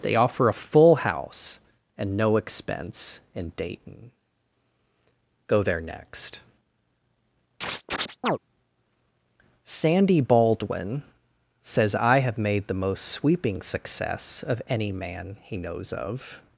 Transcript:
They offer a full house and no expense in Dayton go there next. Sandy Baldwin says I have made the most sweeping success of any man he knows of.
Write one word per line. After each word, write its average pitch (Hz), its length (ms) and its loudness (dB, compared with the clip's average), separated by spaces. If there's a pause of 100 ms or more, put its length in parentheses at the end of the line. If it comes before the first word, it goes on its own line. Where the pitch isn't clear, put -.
They 107 140 -2
offer 120 340 4
a 107 40 4
full 156 460 6
house - 600 -6 (380)
and 98 200 -2
no 110 200 4
expense - 840 -4 (140)
in 85 220 -8
Dayton 95 540 -10 (1400)
go 104 160 4
there 85 180 0
next. - 600 -12 (3250)
Sandy 180 560 4
Baldwin 113 840 2 (580)
says 107 320 2
I 120 260 4
have 123 200 -2
made 104 280 0
the 98 60 -4
most 95 340 -2
sweeping 135 540 0
success - 840 -4
of 123 220 -4
any 107 240 -2
man 90 520 -8
he 107 140 -10
knows 87 360 -8
of. - 480 -10 (160)